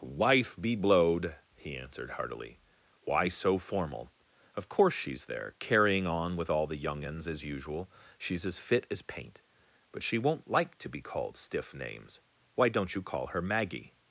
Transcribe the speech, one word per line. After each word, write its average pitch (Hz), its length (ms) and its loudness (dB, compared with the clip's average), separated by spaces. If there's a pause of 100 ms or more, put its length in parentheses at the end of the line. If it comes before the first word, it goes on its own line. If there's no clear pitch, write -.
"Wife 110 580 2
be 117 160 0
blowed!" 87 600 4 (200)
he 71 220 -10
answered 65 340 -10
heartily. 58 480 -8 (420)
"Why 78 260 2
so 95 320 2
formal? 73 520 -4 (440)
Of 104 120 -8
course 185 280 6
she's - 300 -4
there, 53 340 -8
carrying 104 480 4
on 85 280 0
with 82 140 -2
all 78 160 4
the 78 100 -6
young 73 300 -6
'uns 78 220 -8
as 78 160 -6
usual. 73 460 -6 (280)
She's 90 280 -4
as 92 120 -4
fit - 320 0
as - 140 -6
paint. - 380 -14 (500)
But 101 100 -10
she - 160 0
won't 143 320 -2
like 135 300 0
to - 100 -10
be - 120 -10
called - 360 -6
stiff - 360 -6
names. 55 480 -12 (340)
Why 123 120 4
don't 113 280 0
you 98 60 -2
call 69 260 -6
her 87 140 -2
Maggie?" 92 540 -4 (160)